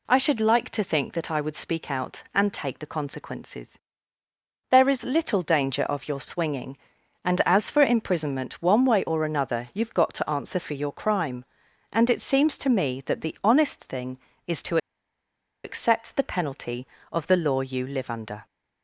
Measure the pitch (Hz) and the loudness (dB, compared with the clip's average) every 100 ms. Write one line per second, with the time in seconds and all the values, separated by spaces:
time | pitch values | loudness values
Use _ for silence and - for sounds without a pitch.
0 | - 254 - 226 220 233 - - - 151 | 2 2 4 2 4 2 2 -4 0 0
1 | 139 170 - 156 147 147 - 165 - 131 | 0 -4 -2 -2 -2 -4 -4 -4 -2 -4
2 | 127 - - - 202 - 143 - - 156 | -4 -10 -6 -2 -2 -2 -6 -6 -8 -6
3 | 143 147 - 123 - 123 117 - _ _ | -4 -8 -8 -10 -10 -14 -14 -20 _ _
4 | _ _ _ _ _ _ _ 262 262 269 | _ _ _ _ _ _ _ 6 6 2
5 | 226 285 - 190 170 156 135 - - 143 | 0 0 2 -2 2 2 2 -2 -2 -4
6 | - 139 - - 160 139 123 139 _ _ | -4 -4 -4 -2 -2 -4 -8 -14 _ _
7 | _ _ 175 180 - 196 - 294 240 233 | _ _ -2 0 4 2 2 2 4 2
8 | - 170 147 135 127 - 170 220 262 214 | 2 -2 0 -4 -6 -2 2 4 4 2
9 | - 160 156 151 131 120 123 196 226 - | 2 -2 0 0 0 -4 -4 -6 -2 2
10 | 160 - - 143 117 180 - 139 143 - | 0 0 -4 -2 -2 -4 -4 -6 -6 -2
11 | 214 208 151 123 - _ _ _ _ 220 | -2 0 -2 -6 -12 _ _ _ _ 0
12 | 233 - - 269 302 - 269 226 143 127 | 2 2 2 4 2 2 0 2 0 -2
13 | - 135 165 - 202 269 285 - - 131 | -4 -2 -4 0 4 4 2 -2 -8 -6
14 | 127 131 _ _ - 160 - 165 _ _ | -6 -10 _ _ -4 -4 0 -2 _ _
15 | _ _ _ _ _ _ - - - 220 | _ _ _ _ _ _ -10 -2 0 0
16 | - - - - 156 127 - 120 - _ | 0 -4 -2 -2 -4 -4 -6 -6 -8 _
17 | _ - - 185 151 135 131 127 127 139 | _ -6 2 2 4 0 -2 -4 -4 -4
18 | 123 113 110 107 - _ _ _ | -4 -6 -6 -10 -12 _ _ _